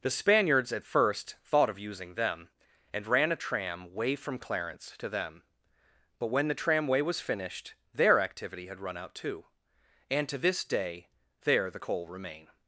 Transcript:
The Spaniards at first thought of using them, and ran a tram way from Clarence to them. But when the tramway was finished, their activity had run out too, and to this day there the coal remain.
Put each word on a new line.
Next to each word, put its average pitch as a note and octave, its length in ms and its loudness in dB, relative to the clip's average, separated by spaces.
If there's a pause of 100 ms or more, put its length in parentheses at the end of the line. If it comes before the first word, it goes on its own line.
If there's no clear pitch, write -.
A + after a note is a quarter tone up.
The C3+ 80 -2
Spaniards E3+ 600 4
at A2 120 -4
first - 600 2
thought D3 260 4
of G2 100 -8
using F#2 340 -8
them, F2+ 360 -2 (440)
and G2+ 140 -4
ran C3+ 240 4
a E3 40 2
tram F2+ 580 -6
way A#2+ 220 0
from C3+ 220 -6
Clarence E2+ 600 -6
to A2 120 -8
them. E2+ 340 -6 (760)
But A#2+ 80 -2
when C3+ 200 2
the D3 80 0
tramway D3+ 460 2
was E3 200 -2
finished, - 520 -6 (200)
their D#3+ 260 6
activity F2+ 480 -4
had F#2+ 120 -10
run F#2 180 -6
out F2+ 180 -10
too, G2+ 300 -6 (640)
and C#3+ 200 0
to C#3 80 -6
this F3 260 0
day F2+ 460 -4 (320)
there G#2 300 2
the F#2 80 -14
coal F2+ 300 -2
remain. E2+ 420 -12 (180)